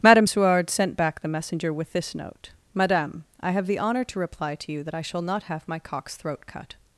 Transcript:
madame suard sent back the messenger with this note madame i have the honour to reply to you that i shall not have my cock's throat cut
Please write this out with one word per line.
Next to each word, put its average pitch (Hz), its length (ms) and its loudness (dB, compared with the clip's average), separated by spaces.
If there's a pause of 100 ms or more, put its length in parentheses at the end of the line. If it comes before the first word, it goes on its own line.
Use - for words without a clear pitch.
madame 220 220 10
suard 185 480 4
sent 190 240 0
back 160 240 0
the - 80 -8
messenger 156 460 -4
with 156 180 -6
this - 240 -6
note - 360 -12 (220)
madame 175 520 0 (160)
i 180 100 -2
have 185 160 -2
the 202 140 -2
honour 240 240 -2
to - 160 -10
reply 151 340 -6
to - 160 -12
you 147 140 -6
that 160 100 -8
i 165 60 -6
shall 175 200 -6
not 185 240 -4
have 156 220 -8
my 165 120 -8
cock's - 360 -10
throat - 320 -10
cut - 280 -16 (220)